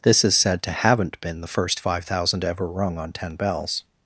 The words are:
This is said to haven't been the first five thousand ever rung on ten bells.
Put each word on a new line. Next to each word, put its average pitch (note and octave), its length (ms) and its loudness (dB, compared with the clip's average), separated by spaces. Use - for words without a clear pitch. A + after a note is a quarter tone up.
This A2+ 220 6
is G2 100 4
said F2+ 280 2
to F#2+ 80 -6
haven't A2 500 2
been E2 200 -6
the E2 60 -10
first - 320 -2
five F2 260 -4
thousand F2+ 380 -2
ever F2+ 240 -2
rung F2+ 300 -4
on E2 160 -8
ten E2+ 220 -8
bells. F2 480 -4